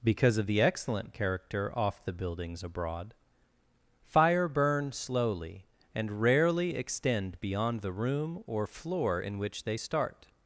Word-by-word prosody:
Because 110 +1 +5
of 110 -3 0
the 105 +1 +3
excellent - - +1
character 95 +1 -2
off 105 -4 -1
the 95 - -4
buildings 85 0 -6
abroad 85 +3 -6 1.0
fire 170 +3 +6
burn 145 -1 +2
slowly, 105 -8 -2 0.3
and 110 -1 -4
rarely 170 +8 +4
extend 110 - -2
beyond 110 +3 -1
the 95 -3 -4
room 145 - -2
or 105 -1 -2
floor 165 - -2
in 100 +1 -6
which 105 +1 -5
they 110 0 -2
start. 115 - -3
110 Hz, 140 wpm, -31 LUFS, 95-140 Hz, 1.0 s, fire